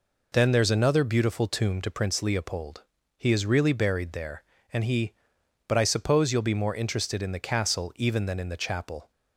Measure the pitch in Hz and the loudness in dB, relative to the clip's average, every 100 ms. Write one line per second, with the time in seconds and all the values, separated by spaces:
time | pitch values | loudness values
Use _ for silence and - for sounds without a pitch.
0 | _ _ _ 120 123 120 104 107 123 151 | _ _ _ 2 4 4 4 4 4 2
1 | 131 117 117 - 113 - 107 92 95 - | 2 2 2 0 -2 0 0 0 -4 -4
2 | 101 - 107 98 - 90 76 76 _ _ | -2 -2 -2 -2 -4 -8 -8 -14 _ _
3 | _ _ 123 110 101 131 147 123 104 92 | _ _ 2 2 2 2 2 2 0 0
4 | 87 82 78 73 _ _ _ 117 113 120 | -4 -8 -10 -12 _ _ _ -4 0 0
5 | 113 _ _ _ _ _ - 117 110 113 | -2 _ _ _ _ _ 0 2 2 0
6 | - 151 151 120 113 104 104 101 113 117 | 2 2 4 0 0 0 0 -2 -4 -4
7 | - 101 98 92 - 120 107 - 87 - | -4 -4 -4 -6 -4 -2 0 -2 -6 -2
8 | 120 113 98 92 90 85 - 90 - 78 | 0 0 -2 -4 -6 -6 -4 -6 -6 -12
9 | - _ _ | -12 _ _